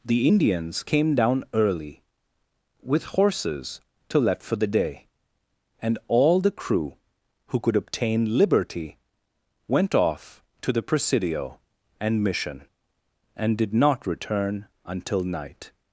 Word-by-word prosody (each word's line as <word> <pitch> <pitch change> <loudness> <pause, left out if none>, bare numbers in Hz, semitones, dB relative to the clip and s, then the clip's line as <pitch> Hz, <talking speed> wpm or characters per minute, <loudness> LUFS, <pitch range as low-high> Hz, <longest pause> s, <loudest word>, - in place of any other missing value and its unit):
The 120 0 +2
Indians 85 - +3
came 150 0 +2
down 125 +2 +3
early, 90 -10 0 0.8
with 150 +5 0
horses 190 - 0 0.3
to - - +4
let - - +1
for 115 - -3
the 110 0 0
day, 110 +2 -1 0.7
and 115 0 -1
all 150 +10 +5
the 200 +1 +2
crew, 75 - -3 0.5
who - - -1
could - - 0
obtain 115 0 0
liberty, 85 - +2 0.7
went - - +2
off - - 0 0.2
to - - 0
the 115 -1 0
Presidio 115 - 0 0.4
and 110 0 0
mission, 95 -3 -2 0.7
and 110 0 0
did 110 -2 -1
not 135 +2 +3
return 100 +3 -3 0.2
until 90 +1 -3
night. 80 -6 -8
110 Hz, 125 wpm, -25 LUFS, 90-130 Hz, 0.8 s, all